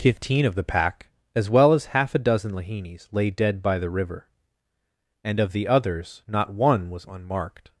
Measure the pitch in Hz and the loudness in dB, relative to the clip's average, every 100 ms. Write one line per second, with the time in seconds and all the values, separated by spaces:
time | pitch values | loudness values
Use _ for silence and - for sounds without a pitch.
0 | 131 113 - 135 135 92 87 90 85 - | 2 2 -2 0 0 0 -2 0 -2 -4
1 | - _ _ 117 101 120 147 156 - 135 | -20 _ _ -4 2 6 6 4 2 -2
2 | 135 143 120 113 104 92 90 107 87 85 | 0 0 2 0 -2 -8 -8 -10 -10 -16
3 | - 104 104 95 107 101 98 92 87 92 | -6 -2 -2 2 0 2 0 0 -2 -2
4 | 90 - _ _ _ _ _ _ _ _ | -4 -8 _ _ _ _ _ _ _ _
5 | _ _ 110 104 101 104 101 135 104 85 | _ _ -4 0 0 0 2 2 2 -4
6 | 85 - - 107 104 101 135 117 87 90 | -8 -18 -4 -2 -2 0 2 2 -2 -10
7 | - 95 90 95 85 - - _ | -12 -16 -6 -4 -4 -10 -20 _